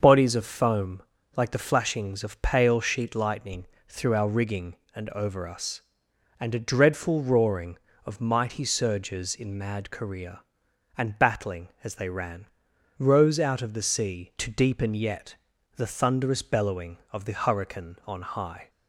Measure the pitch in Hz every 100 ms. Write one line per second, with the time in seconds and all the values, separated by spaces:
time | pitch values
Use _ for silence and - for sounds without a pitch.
0 | 143 135 131 117 104 - 117 107 95 92
1 | - _ _ - 117 - - 131 - 120
2 | 101 98 - - - 135 120 117 - -
3 | 120 113 107 104 101 92 - _ _ -
4 | 127 107 104 110 113 101 87 - _ 107
5 | 107 104 104 95 87 - - - _ _
6 | _ _ _ _ 117 113 113 127 147 147
7 | - 160 131 123 113 92 87 87 _ _
8 | - 107 113 117 123 - 131 - 120 104
9 | - 92 90 - 101 101 98 101 101 -
10 | 107 95 87 92 _ _ _ _ _ -
11 | 113 104 127 - 107 85 90 _ 110 -
12 | 92 92 87 87 104 _ _ _ _ _
13 | 135 143 156 151 147 131 117 107 104 -
14 | 104 90 90 - - - 131 123 117 107
15 | 110 98 - - _ _ _ - 117 -
16 | 127 131 131 131 - 113 101 90 85 87
17 | _ 107 101 98 - 104 95 - 85 87
18 | - 95 90 - 90 85 - _